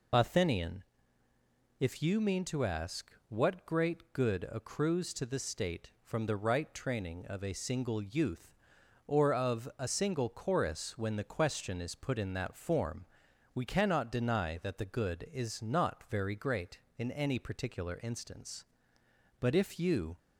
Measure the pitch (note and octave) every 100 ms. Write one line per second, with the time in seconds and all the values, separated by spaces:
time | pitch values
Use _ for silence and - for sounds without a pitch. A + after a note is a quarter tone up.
0 | _ B2 A#2+ F3 F3+ G2+ E2+ F2+ - _
1 | _ _ _ _ _ _ _ _ C3 -
2 | D3+ G#3+ G#3 F#3 F3+ D3+ A2+ D#2+ E2 -
3 | - - _ G#2+ D#3 F#3 - D#3+ E3 E3+
4 | - - A#2+ F#2+ - A2 - - D#3 E3+
5 | E3+ - B2 C3 - - F#2 E2+ - _
6 | - A#2 A2 G#2 A2 C3 D#3 - C#3 A#2+
7 | F2 F2 G#2 G2+ G2 F2+ - B2+ B2 A2
8 | G2 C3+ C#3 E2+ - _ _ - _ _
9 | - D3 C#3+ B2+ B2+ A2+ C3 - B2+ -
10 | G3+ D#3 A#2+ - - F#3 F2+ D#2 - -
11 | A2 G#2+ G2+ - D#3 - - F2+ E2+ -
12 | - A#2 F#2+ F#2 F#2 - - D#3+ D#2+ E2+
13 | - - _ _ _ - B2+ F3 G#3 D#3+
14 | A#2 A#2+ A#2 A2+ E2 E2 G2 - G2 -
15 | G2 E2+ - C3 A#2 - A2 D#3 C#3+ -
16 | - G#2+ G2 G#2 C#3 A2+ F2 - _ -
17 | A#2+ C#3+ C#3+ B2 - - B2 - F2 F2
18 | A#2 A#2+ - A2+ - - - _ _ _
19 | _ _ _ _ B2 D#3 G3+ - F3 C#3
20 | D#2+ E2+ _